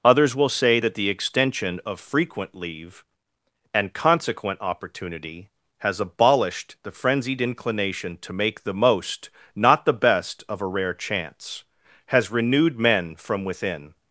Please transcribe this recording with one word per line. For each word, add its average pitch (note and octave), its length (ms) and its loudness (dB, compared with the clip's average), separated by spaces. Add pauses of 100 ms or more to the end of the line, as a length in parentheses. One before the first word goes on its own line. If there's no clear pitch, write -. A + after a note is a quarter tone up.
Others B2+ 320 6
will C#3 140 2
say A#2+ 300 4
that A2+ 180 0
the G2+ 140 -2
extension G2+ 760 -2
of G2 140 -8
frequent D3+ 560 -4
leave, E2+ 500 -12 (720)
and G2+ 180 0
consequent A#2 680 0
opportunity, F2 880 -8 (300)
has G2+ 220 -2
abolished A2+ 800 2
the G2+ 80 -12
frenzied C3 500 -2
inclination G#2 760 -4
to - 140 -14
make G#2 320 -4
the G2 120 -6
most G#2 560 0 (240)
not B2 300 4
the D3+ 80 2
best G#2+ 560 0
of G2+ 120 -8
a G2 60 -2
rare F#2 280 -2
chance; - 680 -8 (420)
has A2 240 2
renewed B2 480 2
men G2 360 2
from G2 300 -4
within. E2+ 500 -6 (160)